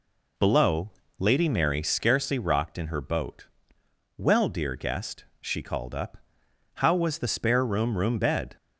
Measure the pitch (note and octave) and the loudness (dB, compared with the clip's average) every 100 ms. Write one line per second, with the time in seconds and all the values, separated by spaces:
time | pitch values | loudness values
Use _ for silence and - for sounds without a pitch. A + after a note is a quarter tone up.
0 | _ _ _ _ G2+ C3+ A#2 D#2+ G2+ _ | _ _ _ _ 4 4 4 0 -4 _
1 | _ _ G2 C#3 E3 G#2 D2+ C#2+ E2 - | _ _ 0 2 2 2 2 0 -2 0
2 | A2+ C#3 - C3+ F2+ D2 D2+ - D#2+ D#2 | 2 0 0 -4 0 0 0 -6 -4 -4
3 | C2+ E2 C2+ - - _ _ _ _ _ | -2 -2 -2 -10 -20 _ _ _ _ _
4 | _ - A2+ A3+ F3 F2 C#2+ C2 C2+ C#2 | _ -4 2 2 2 -2 -4 -4 -4 -4
5 | - - - _ - D#2 - C#2+ B1 C#2 | -6 -12 -18 _ -6 -6 -4 -6 -4 -6
6 | F#2 - - _ _ _ _ - C#3 F3+ | -6 -10 -20 _ _ _ _ 0 2 2
7 | E3+ - - - A2 B2 B2+ G2+ A#2 F#2+ | 0 -2 -4 -2 2 2 2 0 0 2
8 | G#2 A#2 A#2 C#3 B1+ - _ | 0 2 0 0 -4 -12 _